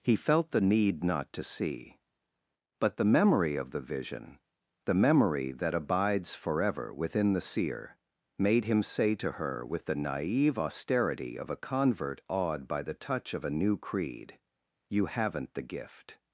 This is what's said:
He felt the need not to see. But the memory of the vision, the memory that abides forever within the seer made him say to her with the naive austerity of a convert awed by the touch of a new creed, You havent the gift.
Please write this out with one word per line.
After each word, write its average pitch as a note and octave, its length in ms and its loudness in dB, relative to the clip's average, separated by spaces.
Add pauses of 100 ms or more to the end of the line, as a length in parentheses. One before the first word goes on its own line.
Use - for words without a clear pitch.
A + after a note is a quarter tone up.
He A#2 140 4
felt D#3 360 2
the A2+ 100 2
need G2 420 4
not E2+ 300 -2
to D2+ 100 -8
see. B1+ 560 -6 (800)
But A2 180 0
the A2+ 80 2
memory A2+ 500 6
of C2 160 -4
the D2 100 -4
vision, C2 580 -8 (460)
the G2 100 2
memory F#2+ 560 4
that D#2+ 240 -2
abides F#2 580 0
forever D#2 600 -2
within G2 400 0
the F2+ 80 2
seer B1 560 -6 (420)
made G#2 260 4
him A2 160 2
say G#2+ 320 0
to F#2+ 200 -4
her C2 300 -6
with D2+ 220 -6
the D#2 120 -2
naive F2 600 0
austerity D#2 800 -2
of - 120 -8
a D2+ 80 -4
convert G#2+ 720 -2
awed D#2+ 380 -2
by D2 140 -2
the D2+ 120 -6
touch - 400 -6
of D2 100 -6
a D2+ 60 -4
new F#2 260 2
creed, C2 640 -6 (480)
You G2+ 200 0
havent F2 480 -4
the C#2 60 -4
gift. - 580 -14 (140)